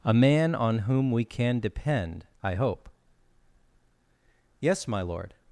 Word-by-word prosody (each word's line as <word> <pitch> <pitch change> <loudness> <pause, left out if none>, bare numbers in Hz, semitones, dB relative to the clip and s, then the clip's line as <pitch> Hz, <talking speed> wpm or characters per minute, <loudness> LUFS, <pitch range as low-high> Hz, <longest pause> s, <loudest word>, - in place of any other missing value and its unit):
"A 110 - +3
man 150 +7 +6
on 115 -3 0
whom 130 0 +2
we 115 0 +2
can 120 +1 -1
depend, 100 - -3 0.2
I - - -3
hope." - - -2 1.7
"Yes, 185 +2 +1
my 105 -5 -2
lord." 85 -1 -8
120 Hz, 130 wpm, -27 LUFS, 105-135 Hz, 1.7 s, man